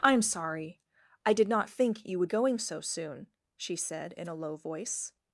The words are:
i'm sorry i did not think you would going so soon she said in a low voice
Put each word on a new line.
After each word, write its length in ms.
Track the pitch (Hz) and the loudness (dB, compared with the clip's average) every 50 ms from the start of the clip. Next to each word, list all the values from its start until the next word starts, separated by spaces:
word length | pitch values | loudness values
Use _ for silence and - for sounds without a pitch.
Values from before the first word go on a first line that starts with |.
| - | 8
i'm 200 | 269 269 240 214 | 6 6 6 4
sorry 580 | - - 180 165 160 160 160 156 160 - _ _ _ _ _ _ _ _ _ _ | 2 0 -2 -2 -4 -4 -4 -6 -10 -12 _ _ _ _ _ _ _ _ _ _
i 60 | 214 220 | 2 6
did 140 | 214 214 | 6 4
not 220 | 196 226 214 - - | 4 4 0 0 -2
think 380 | - - 254 233 214 220 - | 0 0 2 2 2 -2 -4
you 100 | - 185 | -6 0
would 120 | 175 180 | 0 0
going 320 | 165 - 220 247 262 247 - | 2 2 2 4 2 2 0
so 200 | - - 170 156 | -2 -6 -6 -6
soon 460 | - - - 170 165 151 135 135 - _ _ _ _ _ _ | -6 -6 -6 -6 -6 -8 -8 -10 -14 _ _ _ _ _ _
she 200 | _ - - 180 | _ -6 -6 -4
said 380 | 165 - - 160 160 151 175 - | -4 -4 -6 -6 -8 -8 -10 -10
in 140 | - 170 | -10 -8
a 100 | 175 165 | -8 -6
low 180 | 160 160 151 156 | -6 -6 -6 -6
voice 580 | 156 _ 165 160 156 220 - - - - - _ _ _ _ | -6 _ -8 -6 -6 -6 -6 -6 -6 -6 -8 _ _ _ _